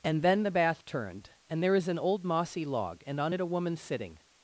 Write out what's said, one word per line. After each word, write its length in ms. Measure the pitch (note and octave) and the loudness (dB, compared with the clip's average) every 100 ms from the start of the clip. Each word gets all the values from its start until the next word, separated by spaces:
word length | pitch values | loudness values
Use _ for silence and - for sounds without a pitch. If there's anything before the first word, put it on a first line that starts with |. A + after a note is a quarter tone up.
And 200 | E3 D#3+ | 0 2
then 200 | E3+ G3 | 4 4
the 80 | G#3 | 2
bath 320 | F3+ E3 D#3+ | 2 2 0
turned, 440 | - C#3+ G2+ F#2+ - - _ | -6 -6 -6 -10 -16 -20 _
and 120 | D#3+ | 0
there 140 | F#3 | 4
is 120 | G3 F3 | 4 2
an 120 | E3+ | 0
old 260 | E3 G3+ | 0 0
mossy 400 | F3+ E3 E3+ F3 | 0 0 0 -4
log, 380 | D3 B2+ F#2 E2+ | -2 -2 -2 -6
and 140 | - C#3+ | -6 -2
on 140 | D3+ | -2
it 100 | F3+ | -2
a 40 | F3 | -2
woman 300 | F3 F3 E3 | -2 -2 -4
sitting. 440 | - B2+ F#2+ D#2+ _ _ | -4 -6 -6 -14 _ _